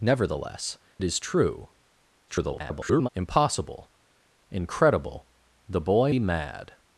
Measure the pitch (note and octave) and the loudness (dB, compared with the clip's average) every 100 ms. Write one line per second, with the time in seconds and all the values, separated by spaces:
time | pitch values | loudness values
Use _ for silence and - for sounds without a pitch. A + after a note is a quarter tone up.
0 | A2 C3 F#2 D2+ - - - - _ - | 2 2 2 0 -6 -8 -10 -10 _ -4
1 | F#2 - - F3+ F#2 - - _ _ _ | -2 -2 -2 2 2 0 -14 _ _ _
2 | _ _ _ - D2 C#2+ - D2 - D#3 | _ _ _ -2 -2 -4 -6 -6 2 2
3 | B2 - F#2 D3+ D3 - D#2+ - - _ | 2 -2 0 2 2 0 -6 -10 -16 _
4 | _ _ _ _ _ G2 E2+ - D#3 F2 | _ _ _ _ _ -6 -4 4 4 4
5 | C#2 - _ _ _ _ - F#2 D#2+ G#2 | -2 -12 _ _ _ _ -4 -2 2 4
6 | C3+ C3 G2+ E2 D2 G1+ - - _ | 4 2 2 0 -4 -10 -16 -20 _